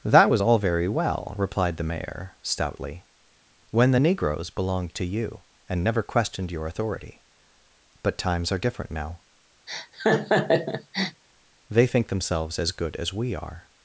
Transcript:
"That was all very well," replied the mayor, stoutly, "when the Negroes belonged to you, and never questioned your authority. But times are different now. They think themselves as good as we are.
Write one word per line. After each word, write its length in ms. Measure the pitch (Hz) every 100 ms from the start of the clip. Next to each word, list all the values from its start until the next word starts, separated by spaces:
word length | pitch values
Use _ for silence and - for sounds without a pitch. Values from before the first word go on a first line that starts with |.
"That 280 | 107 143 208
was 140 | 110
all 180 | 101 113
very 300 | 98 85 87
well," 460 | 131 160 78 - 98
replied 400 | 98 - 90 80
the 60 |
mayor, 540 | 80 85 - - 92 _
stoutly, 640 | - - 76 - 69 80 _ _ _ _ _ _ _
"when 200 | 110 127
the 100 | 127
Negroes 520 | 151 190 78 80 87
belonged 440 | - 95 92 87 -
to 100 | 90
you, 360 | 104 117 - _ _ -
and 160 | 90
never 180 | 95 113
questioned 500 | - 120 110 - 90
your 160 | 85 80
authority. 540 | - 110 95 - - _ _ _ _ _ _ _ _
But 160 | - -
times 340 | 92 87 85
are 60 | 95
different 340 | - - 82
now. 300 | 78 76 85 _ _ _ _ - - - - 226 170 - - - 165 - - - 190 180 - _ _ _ _ _
They 180 | 107 127
think 220 | 123 110
themselves 500 | 95 - 82 80 -
as 140 | 80
good 240 | - 80 -
as 160 | 82
we 220 | 98 123
are. 360 | 82 78 85 - _